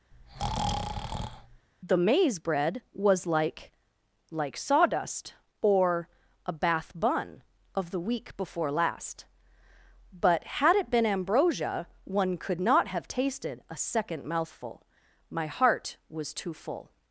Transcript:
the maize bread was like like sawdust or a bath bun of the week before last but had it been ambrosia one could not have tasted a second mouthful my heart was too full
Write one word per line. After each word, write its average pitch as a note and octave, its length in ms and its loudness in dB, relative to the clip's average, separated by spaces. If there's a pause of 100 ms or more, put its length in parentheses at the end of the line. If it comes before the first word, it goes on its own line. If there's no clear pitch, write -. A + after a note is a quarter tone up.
(1900)
the F3+ 120 4
maize A3+ 420 4
bread D#3+ 400 0 (140)
was G3 320 4
like D#3+ 440 -2 (600)
like D3+ 260 -6
sawdust G#3+ 760 0 (260)
or F3+ 480 4 (380)
a F3+ 80 -4
bath E3 420 0
bun F3+ 460 0 (340)
of F3 140 -2
the F3+ 100 -4
week A3+ 380 -4
before E3 340 -2
last - 540 -2 (920)
but F3 280 2 (180)
had F4+ 140 6
it - 120 -2
been A#3 160 4
ambrosia F#3+ 840 0 (180)
one F#3 320 0
could E3+ 240 -4
not A3+ 300 4
have F3 180 -4
tasted G#3 600 -4
a E3 80 -10
second E3 500 -4
mouthful D#3+ 580 -6 (480)
my D#3+ 160 -4
heart F#3+ 500 0 (100)
was D#3 260 -8
too E3 200 -8
full - 380 -10 (180)